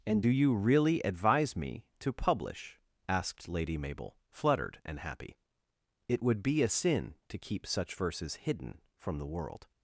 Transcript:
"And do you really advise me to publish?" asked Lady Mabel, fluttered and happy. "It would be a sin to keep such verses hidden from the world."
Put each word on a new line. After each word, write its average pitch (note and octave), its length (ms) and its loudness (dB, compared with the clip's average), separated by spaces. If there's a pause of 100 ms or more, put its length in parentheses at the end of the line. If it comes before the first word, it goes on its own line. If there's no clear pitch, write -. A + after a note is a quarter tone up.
"And G#2+ 180 2
do A#2 80 4
you C3 260 4
really D3 480 4
advise A2 540 2
me C2+ 300 -6 (120)
to C3+ 140 -2
publish?" - 640 -2 (300)
asked F#2 400 -2
Lady E2 280 0
Mabel, C#2+ 400 -8 (140)
fluttered E2 540 -2
and D2 160 -8
happy. - 360 -10 (720)
"It B2 160 0
would A2+ 200 2
be C#3+ 200 2
a A2 60 4
sin A2 480 0 (140)
to G2 100 -8
keep - 280 -6
such - 280 -2
verses E2+ 420 -4
hidden C2+ 460 -6 (160)
from D#2 220 -4
the C#2+ 80 -6
world." D#2+ 400 -8 (160)